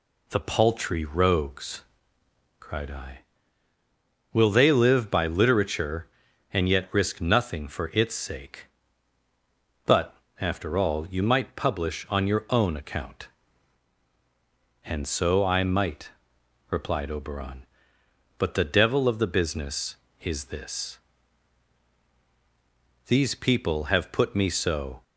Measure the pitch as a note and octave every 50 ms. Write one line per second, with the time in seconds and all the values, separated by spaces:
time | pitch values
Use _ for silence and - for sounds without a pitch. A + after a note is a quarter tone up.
0 | _ _ _ _ _ _ - - - - - - A2 A#2 A2+ - - - F2+ E2
1 | D#2 D2+ D2 E2+ F#2 F#2 F2+ D#2+ D2 C#2+ C#2 - - - - - - _ _ _
2 | _ _ _ _ _ _ _ _ _ _ _ _ - - - D2 D2 C#2 C#2 C2+
3 | C2+ C2 C2 - _ _ _ _ _ _ _ _ _ _ _ _ _ _ _ _
4 | _ _ _ _ _ _ - A2 A2+ G#2+ G2 A#2 C3+ D#3 D3+ B2 A#2 B2 C3+ B2+
5 | A2+ G#2 - F2 E2 E2 E2 F2+ A2 B2 B2+ G#2+ G2 G2 - - E2 D2 D#2 E2
6 | - _ _ _ _ _ _ _ _ _ - G2+ F#2 F#2 F#2+ F#2+ F#2 - - G2+
7 | F#2 - - - E2+ E2 G2+ B2 A#2+ - - D#2 D2 C#2+ - - E2+ - - G#2+
8 | A2+ - - - - - D2+ - C#2+ - - - - _ _ _ _ _ _ _
9 | _ _ _ _ _ _ _ _ _ _ _ _ _ _ _ _ _ - B2 F2+
10 | E2 - _ _ _ _ _ - G2 F2 E2 - - D#2+ D#2+ F#2+ G2 E2 D2+ D#2
11 | D#2+ F2+ F#2 F#2 G2 A2+ B2 C3+ A2 - _ - - C3+ G#2+ F2+ E2 D#2+ - -
12 | - - G#2 G2 G2 G2 G#2 G#2+ - - B2 A#2+ G#2+ F2+ D#2 D2 - - - E2
13 | C2+ C2+ - _ - - _ _ _ _ _ _ _ _ _ _ _ _ _ _
14 | _ _ _ _ _ _ _ _ _ _ _ _ _ _ _ _ _ - E2 D#2
15 | C#2 - - - F2+ E2+ F#2 G2 G2 F#2 F#2 F#2 F#2+ F#2 F#2 G2 G2+ E2+ D#2 -
16 | - - _ _ _ _ _ _ _ _ _ _ _ _ - D#2+ - - F2 D2+
17 | D2 D2 D2+ D2 C#2 - C#2+ C#2 C2+ C2 C2 C2 - _ _ _ _ _ _ _
18 | _ _ _ _ _ _ _ _ - F2+ - - E2+ C#2+ - G2+ A2 A2+ B2+ C#3+
19 | C3 B2 A2+ G#2+ A2+ F2+ F2 F#2+ E2+ D2 - E2 D2 C#2 C#2 - - - - _
20 | _ _ _ _ - F2+ D#2+ D2 - - D#2+ D2 - - - - - - - _
21 | _ _ _ _ _ _ _ _ _ _ _ _ _ _ _ _ _ _ _ _
22 | _ _ _ _ _ _ _ _ _ _ _ _ _ _ _ _ _ _ _ _
23 | _ - A#2+ C#3 C#3+ B2 - - - - B2 - - F2+ D#2 D2+ D2+ D2 F#2+ F#2
24 | E2+ - - - B2 - - G2+ G2 F#2 - - - F2+ D#2+ D2 C#2 C2+ C2 -
25 | _ _ _